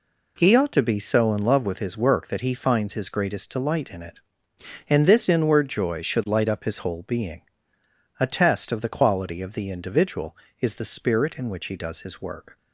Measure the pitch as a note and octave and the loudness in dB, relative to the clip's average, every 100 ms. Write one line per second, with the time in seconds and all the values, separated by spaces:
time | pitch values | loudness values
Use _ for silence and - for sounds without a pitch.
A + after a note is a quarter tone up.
0 | _ _ _ - F3+ A#3+ C#4+ - A#2 G#2 | _ _ _ 2 6 6 4 2 2 0
1 | - B2 A2+ G#2 G#2 C#3 A2 F#2 F#2+ G#2+ | 2 2 4 2 2 2 0 -4 -6 0
2 | B2 G2+ - G#2 C3 B2 C3 A#2 G#2 A2+ | 2 2 -2 -6 -4 -2 0 0 0 -6
3 | G2 G#2+ G2 G2+ - C3 C#3 E3 C3 F2+ | -6 -4 -4 -4 -6 -4 -2 -4 -6 -12
4 | E2+ - _ _ _ _ - - _ D3 | -14 -16 _ _ _ _ -20 -20 _ 4
5 | D3+ A#3 - E3+ D#3 D3+ C#3 - F2+ D#2+ | 6 4 4 2 4 2 2 -2 -2 -2
6 | E2 A#2+ G#2 G#2+ A2 G#2+ - - F#2 E2+ | -2 -2 0 0 2 -2 -2 -2 -4 -6
7 | F2+ A#2+ G2 D#2 _ _ _ _ _ _ | -6 -4 -4 -10 _ _ _ _ _ _
8 | _ _ C3 - F3 G#2+ - A2 - - | _ _ -2 4 4 4 -2 -2 -4 2
9 | B2 F#2+ F#2 F2 F#2 G#2 G2 F2+ F#2 A#2+ | 2 2 -4 -6 -6 -6 -6 -6 -2 0
10 | F#3 - D#2 _ _ _ A#2 - A2+ - | 0 -4 -8 _ _ _ -4 -2 -4 -2
11 | B2+ A2+ D3+ - B2 F#2 - F#2+ E2 E2+ | 0 0 0 -4 -8 -8 -8 -8 -6 -6
12 | F#2+ - F#2 F2 - _ _ | -8 -10 -10 -12 -16 _ _